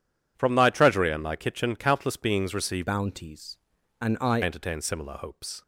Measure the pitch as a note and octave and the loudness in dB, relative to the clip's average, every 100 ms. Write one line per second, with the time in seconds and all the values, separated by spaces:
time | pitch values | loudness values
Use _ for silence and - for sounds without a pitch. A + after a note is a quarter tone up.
0 | _ _ _ _ C3 B2 B2 - D3 G2+ | _ _ _ _ 2 6 4 6 6 6
1 | E2+ D#2 D#2 D#2+ B2 - A#2+ A2+ C#3 C#3 | 0 0 -4 -4 -6 -2 -4 -2 0 0
2 | C3+ - A2+ G2+ F#2+ G2+ - F#2 F2+ G2+ | 0 -2 0 0 0 -4 -4 -4 -2 -2
3 | G2+ - D#2+ D2+ - - _ _ _ _ | -2 -6 -16 -14 -18 -20 _ _ _ _
4 | A2+ A2 C3 A#2 F2+ - F#2 D#2 - E2 | -2 0 0 2 0 -4 -6 -6 -6 -6
5 | C#2+ C#2 D#2 - - - | -8 -12 -14 -14 -14 -14